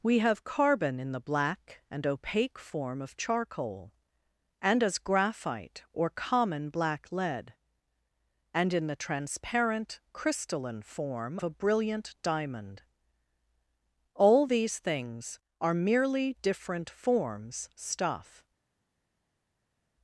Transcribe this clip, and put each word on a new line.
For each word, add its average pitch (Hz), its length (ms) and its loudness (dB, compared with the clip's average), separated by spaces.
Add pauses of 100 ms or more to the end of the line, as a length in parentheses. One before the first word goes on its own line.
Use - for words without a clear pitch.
We 233 160 6
have 220 240 2
carbon 190 560 2
in 131 120 -4
the 131 80 -4
black 147 640 -2 (100)
and 147 160 -2
opaque 214 500 -2
form 135 460 -6
of 131 120 -12
charcoal, 120 760 -4 (680)
and 214 220 4
as 202 160 2
graphite 190 880 0 (100)
or 165 160 0
common 165 640 0
black 160 400 -2
lead, 175 420 -4 (960)
and 175 220 2
in 160 140 2
the 147 80 -2
transparent 220 1040 -2 (120)
crystalline 127 720 -4
form 131 600 -6
a 175 80 -2
brilliant 214 720 -2
diamond. 127 600 -4 (1300)
All 233 320 8
these 233 360 0
things 120 580 -6 (240)
are 170 140 2
merely 262 640 2
different 180 480 -2
forms 123 840 -2
"stuff." - 680 -6 (1600)